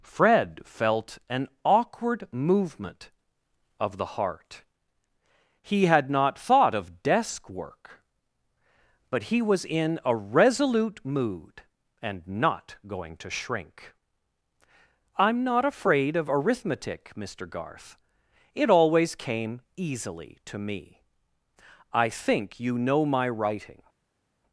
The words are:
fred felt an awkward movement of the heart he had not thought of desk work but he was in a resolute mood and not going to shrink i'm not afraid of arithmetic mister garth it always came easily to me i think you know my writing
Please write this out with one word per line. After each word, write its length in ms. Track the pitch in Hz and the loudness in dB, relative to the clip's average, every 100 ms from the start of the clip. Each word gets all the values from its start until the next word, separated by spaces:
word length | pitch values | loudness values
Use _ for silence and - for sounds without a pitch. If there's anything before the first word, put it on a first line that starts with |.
fred 600 | - - 196 226 95 80 | -16 2 6 6 2 -10
felt 540 | - - 113 110 - - _ | -20 -2 2 2 -2 -18 _
an 180 | 127 135 _ | -6 -6 _
awkward 640 | 151 208 240 - 233 233 - | 2 2 2 -6 -4 -4 -6
movement 800 | 123 151 196 180 - 92 - - _ _ _ _ _ _ _ | -4 2 2 2 -6 -12 -12 -20 _ _ _ _ _ _ _
of 180 | 104 95 | -6 -4
the 200 | 92 - | -6 -4
heart 460 | 98 80 _ - _ _ _ _ _ _ _ _ _ _ | -4 -6 _ -20 _ _ _ _ _ _ _ _ _ _
he 240 | - 202 | -4 2
had 240 | 185 160 131 | 6 4 4
not 300 | 139 139 - | 2 2 -2
thought 340 | - 269 175 | 2 4 6
of 300 | 104 87 87 | 2 -6 -6
desk 460 | 139 196 220 - - | 0 0 0 -12 -12
work 540 | 92 73 - - - _ _ _ _ _ _ _ _ _ _ _ | -12 -12 -14 -20 -20 _ _ _ _ _ _ _ _ _ _ _
but 120 | 123 - | -6 -2
he 140 | 233 | -2
was 200 | 214 190 | 2 0
in 360 | - 160 160 165 | 0 -2 -2 -2
a 120 | 131 | -2
resolute 840 | 117 101 131 233 233 277 226 220 196 | -2 2 4 4 4 0 2 -2 -6
mood 580 | 135 139 117 87 82 - _ _ _ _ | -6 -2 -2 -4 -14 -20 _ _ _ _
and 240 | 110 95 | -10 -10
not 520 | 85 101 151 101 - - 101 | -8 -2 0 -2 -12 -20 -12
going 280 | 98 82 82 | -10 -10 -14
to 120 | 92 | -10
shrink 640 | - - 113 76 - - _ _ _ _ _ _ _ _ _ _ _ _ - | -10 -6 -8 -8 -20 -20 _ _ _ _ _ _ _ _ _ _ _ _ 0
i'm 260 | 202 240 | 2 2
not 220 | 254 240 | 0 0
afraid 500 | 277 - 196 143 139 | 0 -2 2 2 2
of 120 | 165 147 | -2 0
arithmetic 880 | 139 160 247 190 123 - 85 - | 0 2 -2 -4 -6 -6 -10 -12
mister 300 | - 98 - | -12 -12 -10
garth 500 | 90 90 76 76 - - _ _ _ _ _ | -10 -10 -10 -16 -20 -20 _ _ _ _ _
it 160 | - 277 | -2 4
always 420 | 180 160 165 165 | 6 6 4 2
came 480 | - - 113 110 123 _ - | -4 -6 -4 -4 -10 _ -10
easily 640 | 170 123 104 82 82 - | -6 -6 -8 -10 -14 -18
to 120 | - 104 | -12 -8
me 460 | 104 98 - _ _ _ _ _ _ _ - - _ | -6 -8 -12 _ _ _ _ _ _ _ -20 -20 _
i 160 | 117 117 | 0 0
think 500 | - - 196 101 - | -2 -2 -2 -2 -6
you 200 | 120 120 | -4 -2
know 260 | 123 147 | 2 2
my 240 | 151 131 127 | 2 0 -2
writing 540 | 110 107 104 - - _ _ _ _ _ _ _ | -2 -2 -4 -10 -20 _ _ _ _ _ _ _